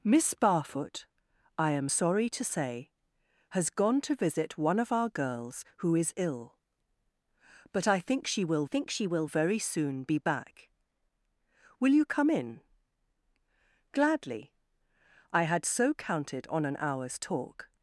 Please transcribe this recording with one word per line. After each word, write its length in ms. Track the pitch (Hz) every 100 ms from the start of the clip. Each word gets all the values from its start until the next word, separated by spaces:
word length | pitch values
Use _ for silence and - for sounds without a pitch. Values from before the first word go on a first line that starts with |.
"Miss 300 | 208 294 -
Barfoot, 720 | - 220 170 - 139 147 - - _ _ _ _ -
I 120 | 156
am 160 | 143
sorry 440 | 139 - 170 196 233
to 160 | -
say, 460 | 254 - 131 120 135 _ _ _ _ _ _
has 200 | 190 170
gone 320 | - 202 269
to 120 | -
visit 420 | 285 170 160 156 -
one 220 | 151 196
of 140 | 240
our 160 | 233 233
girls 560 | - 135 120 120 - - -
who 180 | 175 165
is 160 | 165
ill. 420 | - 180 123 117 _ _ _ _ _ _ _ _ _ - - -
But 160 | 202 190
I 100 | 196
think 260 | - 269
she 200 | - -
will 200 | 175 156
think 240 | 147 277 285
she 180 | - 196
will 180 | 165
very 360 | 156 160 165 220
soon 420 | - 165 147 135
be 160 | 131 151
back. 500 | 170 139 - - - _ _ _ _ _ _ _ _ _ - _
Will 140 | 262
you 120 | 294
come 240 | 302 - 294
in?" 320 | 294 120 117 _ _ _ _ _ _ _ _ _ _ _ _ _
"Gladly. 600 | 277 294 311 - 117 - _ _ _ _ _ _ - _
I 120 | 170
had 200 | 165 170
so 300 | - - 254
counted 500 | 302 - 165 143 131 -
on 160 | 160
an 100 | 147
hour's 440 | 143 151 135 127 -
talk." 500 | - 156 127 - - _